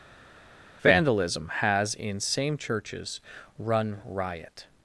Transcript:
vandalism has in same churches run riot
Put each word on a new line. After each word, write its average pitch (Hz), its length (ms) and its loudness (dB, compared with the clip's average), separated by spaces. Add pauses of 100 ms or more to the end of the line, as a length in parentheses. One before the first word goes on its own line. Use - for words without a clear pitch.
(840)
vandalism 104 680 4 (120)
has 104 340 2
in 101 260 -6
same 143 360 -2
churches 98 640 -6 (380)
run 110 380 0 (100)
riot 90 600 -6 (200)